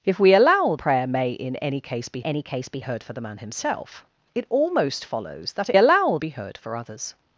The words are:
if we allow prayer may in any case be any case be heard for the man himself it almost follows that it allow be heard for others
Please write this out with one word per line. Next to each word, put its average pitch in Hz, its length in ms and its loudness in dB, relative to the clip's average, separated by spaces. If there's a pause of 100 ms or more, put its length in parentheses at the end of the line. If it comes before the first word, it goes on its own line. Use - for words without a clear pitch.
if 190 160 0
we 190 140 8
allow 277 440 6
prayer 131 300 2
may 127 240 0
in 127 240 -6
any 139 240 -4
case 123 280 -8
be 127 120 -8
any 147 220 -4
case 127 260 -6
be 143 120 -10
heard 117 260 -8
for - 80 -14
the 117 80 -10
man 107 180 -10
himself - 680 -8 (280)
it 247 140 -4
almost 277 560 0
follows 82 500 -8
that 202 140 -4
it - 80 2
allow 269 420 4
be 156 120 -4
heard 101 300 -10
for 113 160 -10
others 113 400 -12 (220)